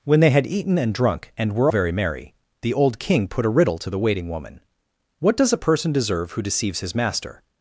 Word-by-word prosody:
When 150 +1 +4
they 160 -2 +7
had 140 0 +3
eaten 190 -1 -1
and 115 -10 0
drunk 120 +3 -1
and 110 -2 -2
were 125 +7 +3
very 95 - +2
merry, 105 +3 -4 0.3
the 120 - -1
old 135 -5 +2
King 100 -4 +1
put 125 +3 -3
a - - +2
riddle 160 - +3
to 95 - -8
the 95 - -5
Waiting 100 -5 -1
woman. 80 -5 -10 0.6
'What 210 +8 +3
does 270 -3 +3
a 235 - +2
person 160 0 +1
deserve 105 -11 -1
who - - -5
deceives 100 -2 -2
his 95 -2 -6
master?' 120 -3 -3
115 Hz, 230 wpm, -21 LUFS, 100-150 Hz, 0.6 s, they